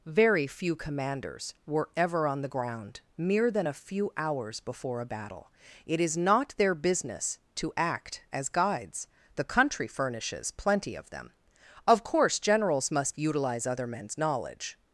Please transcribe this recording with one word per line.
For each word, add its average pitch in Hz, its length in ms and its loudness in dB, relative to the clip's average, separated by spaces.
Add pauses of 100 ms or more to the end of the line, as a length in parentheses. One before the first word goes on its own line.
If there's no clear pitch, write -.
Very 170 420 6
few 170 280 -2
commanders 139 760 -6 (140)
were 151 280 0
ever 170 300 2
on 139 160 0
the 139 60 -4
ground 120 560 -6 (160)
mere 208 340 2
than 196 160 0
a 147 80 0
few 196 420 -4
hours 139 460 -4
before 120 400 -6
a 120 60 -6
battle; 107 440 -8 (360)
it 160 120 0
is 165 180 2
not 202 420 4
their 196 160 4
business 147 640 -2 (160)
to - 220 -4
act - 540 -4
as 135 200 -6
guides 175 580 0 (300)
the 143 80 -2
country 240 420 2
furnishes 120 640 -4
plenty 202 460 0
of - 140 -14
them. 62 220 -14 (540)
Of 220 160 8
course, 294 360 4
generals 202 520 2
must 143 280 0
utilize 139 480 0
other 127 200 -2
men's 110 320 -10
knowledge. 131 580 -2 (160)